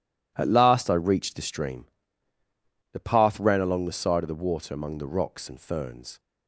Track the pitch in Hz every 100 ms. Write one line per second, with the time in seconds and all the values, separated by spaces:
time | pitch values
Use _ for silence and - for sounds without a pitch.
0 | _ _ _ - 69 117 123 123 - 87
1 | 87 95 - - - - 71 64 60 _
2 | _ _ _ _ _ _ _ _ _ -
3 | - 117 107 98 104 98 92 90 87 -
4 | 95 85 80 80 90 80 - 71 76 76
5 | 71 90 80 - - 65 - 82 65 60
6 | 62 - _ _